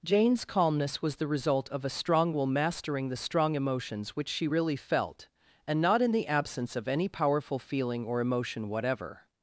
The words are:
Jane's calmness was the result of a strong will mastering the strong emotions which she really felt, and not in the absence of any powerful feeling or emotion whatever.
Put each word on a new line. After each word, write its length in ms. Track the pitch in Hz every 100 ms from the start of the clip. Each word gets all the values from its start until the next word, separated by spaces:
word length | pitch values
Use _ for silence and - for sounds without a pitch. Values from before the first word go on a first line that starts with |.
Jane's 420 | 165 202 233 247
calmness 560 | - 202 165 151 143 -
was 160 | 160 143
the 100 | 147
result 420 | 147 147 135 -
of 160 | 139
a 40 | 131
strong 440 | - - 160 170
will 140 | 151 135
mastering 600 | 135 156 170 - 139 135
the 60 |
strong 380 | 127 - 170 156
emotions 640 | 151 139 131 - 107 104
which 140 | - 147
she 180 | -
really 320 | 156 160 165 139
felt, 500 | - 147 90 - - _ _ _ -
and 140 | 151
not 200 | 170 226
in 120 | 247
the 160 | 226 -
absence 480 | 147 143 - 123 123
of 100 | 110
any 220 | 143 196
powerful 500 | - 147 147 - 135
feeling 460 | - 139 123 120
or 160 | 113 120
emotion 480 | 123 123 120 117 107
whatever. 600 | 110 123 127 82 - _ _